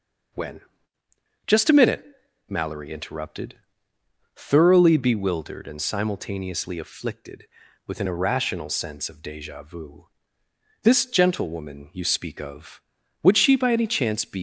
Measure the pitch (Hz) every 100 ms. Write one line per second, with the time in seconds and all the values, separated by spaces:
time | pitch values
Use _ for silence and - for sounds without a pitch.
0 | _ _ _ - 78 73 _ _ _ _
1 | _ _ _ _ - 220 - 294 240 82
2 | - _ _ _ _ 92 80 76 73 78
3 | - 78 76 - 113 - _ _ _ _
4 | _ _ _ - - 143 175 185 170 156
5 | 123 110 95 85 78 76 78 76 - 101
6 | 107 101 - 98 95 87 - 87 78 -
7 | 120 - - - - _ _ _ - 95
8 | 92 87 95 127 - 90 76 - 80 73
9 | - 76 78 76 73 73 73 85 76 -
10 | _ _ _ _ _ _ _ _ 226 254
11 | - - 180 - 87 82 76 71 71 90
12 | 85 - 82 - 71 71 - - _ _
13 | _ _ 170 208 - 269 254 233 226 -
14 | 113 107 - 98